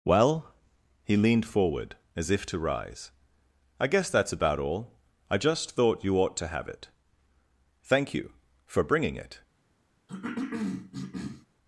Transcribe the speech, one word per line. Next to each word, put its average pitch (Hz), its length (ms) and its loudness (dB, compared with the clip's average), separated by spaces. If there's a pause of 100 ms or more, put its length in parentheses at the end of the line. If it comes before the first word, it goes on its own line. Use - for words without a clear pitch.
"Well" 135 520 4 (480)
he 104 140 2
leaned 113 280 4
forward 73 500 0 (200)
as 85 160 -2
if 98 160 0
to 92 120 -6
rise 58 520 -6 (680)
"I 127 80 0
guess 185 220 0
that's 104 240 2
about 78 240 0
all. 80 400 -6 (320)
I 101 60 2
just 156 360 0
thought 117 340 2
you 95 100 2
ought 92 220 2
to 85 100 -6
have 78 220 -8
it." - 180 -16 (960)
"Thank 139 300 0
you - 180 -6 (340)
for - 160 0
bringing 82 360 0
it." - 240 -16 (2250)